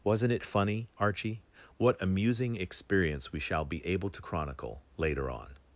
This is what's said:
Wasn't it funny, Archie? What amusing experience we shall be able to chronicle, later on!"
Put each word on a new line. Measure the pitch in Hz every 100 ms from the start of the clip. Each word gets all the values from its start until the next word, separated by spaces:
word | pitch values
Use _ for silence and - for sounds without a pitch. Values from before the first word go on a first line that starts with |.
Wasn't | 101 107 120
it | 120
funny, | - 104 101 107 113 -
Archie? | 104 101 110 110 - - - _
What | 120 123
amusing | 95 95 110 117 123
experience | 110 90 - - 98 82 73 -
we | 76
shall | - 82
be | 73 82
able | 85 92 98
to | -
chronicle, | - 85 73 67 60 57 - -
later | 80 69 65
on!" | 60 57 - _